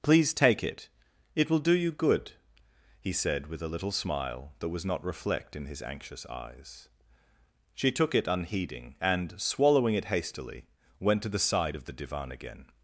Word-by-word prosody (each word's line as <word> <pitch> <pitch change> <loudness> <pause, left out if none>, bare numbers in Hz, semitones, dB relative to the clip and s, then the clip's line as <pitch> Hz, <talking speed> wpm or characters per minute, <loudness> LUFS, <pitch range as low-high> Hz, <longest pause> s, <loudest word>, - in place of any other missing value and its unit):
"Please 155 0 +7
take 130 -7 +6
it. - - -5 0.5
It 155 0 +3
will 160 0 +4
do 170 +3 +5
you 175 -1 +3
good," 160 0 +2 0.7
he - - -4
said, 70 0 0
with 80 +1 -9
a 80 - -3
little 85 +5 -4
smile 70 -8 -3
that 85 - -3
was 85 0 -5
not 95 -2 -2
reflect 90 -2 -4
in 75 -2 -8
his 70 -1 -9
anxious - - -10
eyes. - - -13 0.9
She 135 - +3
took 155 +5 +1
it - - +3
unheeding, 90 - -3
and, 90 -2 0
swallowing 140 -5 +5
it 100 - -1
hastily, 90 -3 -4 0.3
went 105 +2 +3
to 110 - -3
the 100 0 -2
side 80 -2 +2
of 70 - -11
the - - -10
divan 70 -3 -8
again. 65 - -13
90 Hz, 180 wpm, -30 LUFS, -, 0.9 s, Please